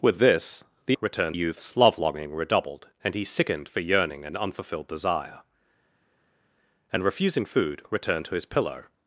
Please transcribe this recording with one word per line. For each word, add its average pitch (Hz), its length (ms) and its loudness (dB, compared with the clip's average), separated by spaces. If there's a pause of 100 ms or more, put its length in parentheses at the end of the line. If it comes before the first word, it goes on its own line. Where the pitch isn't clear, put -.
With 110 160 4
this, 101 460 4 (240)
the 127 140 2
returned 90 340 -2
youth's 82 440 -4
love 120 220 6
longing 76 380 -4
redoubled 80 520 -2 (160)
and 95 120 -2
he 104 100 -4
sickened 78 420 -2
for - 120 -4
yearning 85 440 0
and 76 140 -10
unfulfilled 92 500 -6
desire; 80 520 -2 (1500)
and 92 100 0
refusing 143 400 2
food 80 460 -2
returned 85 340 -2
to - 120 -6
his 85 100 -4
pillow. 71 400 -4 (200)